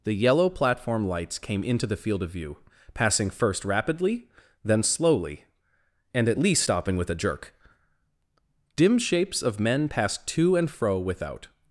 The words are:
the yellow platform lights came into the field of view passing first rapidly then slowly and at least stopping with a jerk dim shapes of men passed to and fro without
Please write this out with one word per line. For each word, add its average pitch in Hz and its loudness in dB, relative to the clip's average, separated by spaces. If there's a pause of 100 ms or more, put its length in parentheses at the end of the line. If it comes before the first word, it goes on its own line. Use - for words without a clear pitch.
the 110 -2
yellow 131 4
platform 123 -2
lights 87 -4
came 98 -4
into 123 0
the 101 -4
field 101 -4
of 85 -6
view 80 -10 (360)
passing 107 0
first 98 -2
rapidly 165 -2 (340)
then 110 4
slowly 98 0 (680)
and 117 2
at 117 2
least 175 2
stopping 92 0
with 87 -2
a 87 -2
jerk - -6 (1200)
dim 214 4
shapes 180 -2
of 104 -2
men 127 0
passed - -2
to 175 2
and 170 0
fro 101 -2
without 90 -6 (240)